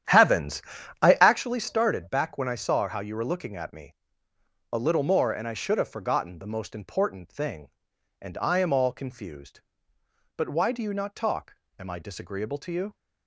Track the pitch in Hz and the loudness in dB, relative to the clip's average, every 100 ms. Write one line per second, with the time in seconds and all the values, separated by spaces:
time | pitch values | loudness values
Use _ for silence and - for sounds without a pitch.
0 | - 196 180 95 73 - - - - - | 8 8 8 4 2 -8 -12 -18 -18 4
1 | 165 185 190 233 240 240 - 220 226 113 | 6 10 8 6 -2 -4 -2 0 0 0
2 | 90 131 160 - 127 123 - 139 98 104 | -2 -2 -2 -4 -4 -4 0 0 0 -4
3 | 104 110 117 175 120 95 80 80 73 _ | -6 -4 -2 -4 -6 -8 -8 -10 -16 _
4 | _ _ _ _ _ _ _ 117 127 165 | _ _ _ _ _ _ _ -2 0 0
5 | 143 185 123 101 113 110 - 202 151 110 | 2 2 2 -2 -6 -6 -2 -2 -2 -4
6 | 95 131 87 87 101 110 104 110 92 - | 0 0 -2 -10 -6 -6 -6 -12 -6 -2
7 | 101 95 87 - 151 80 71 _ _ _ | -2 -4 -14 -6 -6 -6 -14 _ _ _
8 | _ _ 95 98 113 180 180 139 127 120 | _ _ -10 -4 0 0 2 2 2 0
9 | 135 - 95 73 71 - _ _ _ _ | -10 -8 -10 -10 -16 -20 _ _ _ _
10 | _ _ _ - 156 147 202 247 214 202 | _ _ _ -6 -4 0 0 -2 -4 -4
11 | 202 - 220 87 - _ _ - 95 87 | -6 -4 -2 -2 -6 _ _ -12 -8 -8
12 | 92 - 92 98 110 139 - 170 202 - | -8 -12 -8 -6 -4 -6 -6 -6 -6 -10
13 | _ _ | _ _